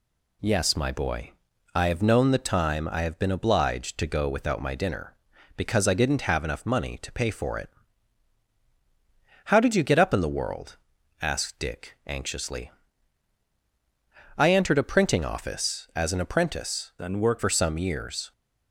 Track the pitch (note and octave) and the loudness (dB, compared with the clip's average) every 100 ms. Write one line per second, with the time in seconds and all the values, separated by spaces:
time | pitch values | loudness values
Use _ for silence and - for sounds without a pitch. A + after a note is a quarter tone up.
0 | _ _ _ _ G#2 G2 D2+ - C2+ C2 | _ _ _ _ 0 0 0 -2 -2 -2
1 | C2 A#1+ - _ _ _ _ F2 F2 E2 | -4 -4 -10 _ _ _ _ 0 0 2
2 | G#2+ A#2 C3+ C3 - F#2+ D#2+ D2+ D#2+ E2 | 4 4 4 2 0 0 0 -2 -4 -4
3 | E2 D#2 F#2+ F#2+ A2+ F#2+ C2+ B1 - - | -4 -2 -2 0 2 2 2 -2 -8 -6
4 | D#2 D#2 C#2+ C2+ D2+ C2+ C2+ C2+ F#2+ C#2 | -4 -2 -2 -2 -4 -4 -4 -4 -4 -6
5 | - _ _ _ - - F2+ A2+ F#2 F#2 | -12 _ _ _ -20 -8 0 2 2 2
6 | B2+ C#3+ - D#2+ D#2 C#2+ - B2 C2 A#1+ | 2 2 0 0 0 -4 -2 -2 -2 -10
7 | - - A#2 - C2+ A1+ - _ _ _ | -12 -4 -4 -2 -6 -6 -10 _ _ _
8 | _ _ _ _ _ _ _ _ _ _ | _ _ _ _ _ _ _ _ _ _
9 | _ _ _ _ - G#3 A#3+ G#3+ D3 D3 | _ _ _ _ 2 4 6 2 4 4
10 | F#3+ G#2 D#2+ C#2 A1 G1+ - - _ _ | 6 4 0 -2 -4 -6 -12 -20 _ _
11 | _ _ D#2 C2 - _ C2+ A1+ - _ | _ _ -4 -4 -6 _ -8 -8 -18 _
12 | - C#2 C2+ D2 - B1+ A#1+ _ _ _ | -10 -8 -8 -10 -8 -10 -12 _ _ _
13 | _ _ _ _ _ _ _ _ _ _ | _ _ _ _ _ _ _ _ _ _
14 | _ - - - D3+ F#3+ F#3 C#3+ - - | _ -20 -14 2 4 6 4 2 4 2
15 | G3 G2 C2+ A1+ - - - - - D#2+ | 4 2 0 -6 -8 -4 -6 -6 -8 -2
16 | E2 F#2 F2 - E3+ - - - - _ | -2 0 0 0 0 -4 -8 -10 -10 _
17 | F2+ G2+ A2+ A2+ G2+ - E2 D#2+ F#2 C#2+ | -6 0 0 0 0 2 0 0 -2 -4
18 | A#1 - - _ _ _ _ | -6 -12 -14 _ _ _ _